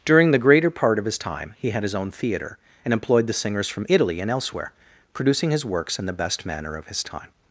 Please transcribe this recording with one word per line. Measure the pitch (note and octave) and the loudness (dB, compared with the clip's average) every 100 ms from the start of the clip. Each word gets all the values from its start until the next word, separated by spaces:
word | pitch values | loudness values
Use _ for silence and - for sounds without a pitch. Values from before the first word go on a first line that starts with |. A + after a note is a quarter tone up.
During | - D#3+ E3 | 6 6 6
the | C3+ | 6
greater | B2 D3+ E3 | 6 6 6
part | - B2 G#2+ | 0 0 2
of | |
his | G#2+ - | -2 -6
time | F#2+ D2+ D#2 - | -6 -8 -10 -6
he | B2 | -4
had | G#2+ | -2
his | G2+ | -4
own | G2 G2 | -4 -6
theater, | - B2 F2 D2+ - _ _ | -4 -4 -4 -6 -14 _ _
and | A#2+ | -2
employed | A2+ - A#2+ A2+ | -2 4 4 4
the | |
singers | A2 G#2+ G#2 G2+ | -2 -2 -4 -4
from | - G#2 | -6 0
Italy | F#3 G#2 E2+ | 2 2 0
and | G2+ | -4
elsewhere, | B2+ - - D#2 _ _ _ _ | -4 -4 -8 -10 _ _ _ _
producing | - C3 C#3 E3 | 0 0 2 0
his | D3+ | -2
works | C3 F2+ D#2 - | -2 -4 -4 -6
in | F#2+ | -6
the | |
best | F2 F2 - | -4 -4 -4
manner | F#2 D#2 D#2 D#2 | -6 -8 -8 -10
of | - | -10
his | F#2 | -10
time. | - D#2 - _ _ | -8 -12 -16 _ _